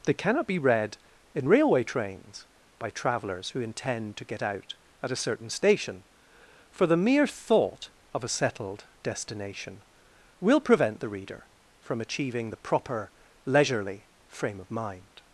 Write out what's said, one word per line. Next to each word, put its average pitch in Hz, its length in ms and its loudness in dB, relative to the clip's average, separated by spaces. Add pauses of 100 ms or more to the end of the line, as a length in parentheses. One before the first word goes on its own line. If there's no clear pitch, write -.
They 151 80 2
cannot 233 340 0
be 185 120 0
read 113 380 2 (380)
in 135 140 -2
railway 208 360 6
trains 101 640 -6 (320)
by 110 120 -6
travellers 107 600 -2
who 135 100 -6
intend 113 580 -6
to 107 60 -12
get 107 180 -8
out 101 320 -6 (280)
at 131 100 -4
a 127 40 -2
certain 113 340 -6
station, 135 540 0 (680)
for 185 140 2
the 165 100 6
mere 254 300 4
thought - 640 0 (240)
of 123 100 -2
a 120 40 -6
settled 107 560 -4 (180)
destination 101 800 -8 (580)
will 262 200 4
prevent 147 420 2
the 120 100 -6
reader 98 360 -10 (380)
from 120 180 -6
achieving 117 500 -6
the 107 60 -10
proper 120 540 -2 (340)
leisurely 127 600 2 (240)
frame 104 300 -6
of 92 120 -14
mind. 104 500 -8 (140)